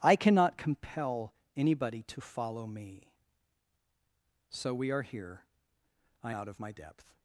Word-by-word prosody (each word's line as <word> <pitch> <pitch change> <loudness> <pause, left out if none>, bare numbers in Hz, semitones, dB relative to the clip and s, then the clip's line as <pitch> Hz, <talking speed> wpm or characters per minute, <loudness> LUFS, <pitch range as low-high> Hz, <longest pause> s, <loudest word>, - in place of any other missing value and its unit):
I - - +11
cannot 195 -4 +7
compel 130 -6 -3 0.2
anybody 140 -6 +1
to 135 - -11
follow 115 -3 -6
me. 105 -3 -13 1.4
"So 130 - -3
we 130 +2 -1
are 140 +1 0
here. 95 -7 -12 0.8
I 115 -1 -5
out 105 -1 -6
of 100 +1 -13
my 105 -1 -9
depth. - - -19
120 Hz, 130 wpm, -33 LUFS, 105-140 Hz, 1.4 s, I